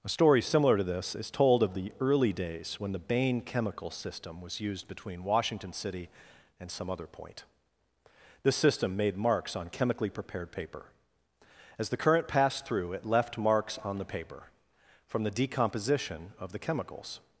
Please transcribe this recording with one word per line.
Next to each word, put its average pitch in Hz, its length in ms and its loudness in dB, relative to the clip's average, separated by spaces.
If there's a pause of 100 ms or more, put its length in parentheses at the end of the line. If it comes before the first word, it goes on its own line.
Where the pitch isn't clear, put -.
A - 60 -8
story 147 320 8
similar 139 360 4
to 98 60 0
this 90 300 -4
is - 160 -8
told 127 320 6
of 92 140 2
the 95 240 -4
early 131 340 2
days 82 460 -6
when 101 120 -4
the 95 80 -4
Bain 123 420 0
chemical 107 500 -4
system 87 500 -10
was 87 180 -10
used 101 280 -4
between 90 360 -10
Washington 101 500 -2
City 90 360 -8 (500)
and 90 120 -12
some 90 180 -8
other 85 160 -6
point. - 380 -16 (1000)
This 135 140 4
system 104 420 2
made 104 180 2
marks 104 400 0
on 87 140 -6
chemically 120 400 0
prepared 92 420 -8
paper; - 360 -10 (920)
as 110 120 -4
the 123 120 -4
current 160 260 4
passed 135 380 2
through 90 280 -2
it 95 120 -8
left 113 320 2
marks 107 400 2
on 101 220 -6
the 95 120 -8
paper 80 340 -10 (600)
from - 160 -4
the 107 80 0
decomposition 107 1120 -2
of 90 120 -8
the - 80 -8
chemicals. - 600 -6 (200)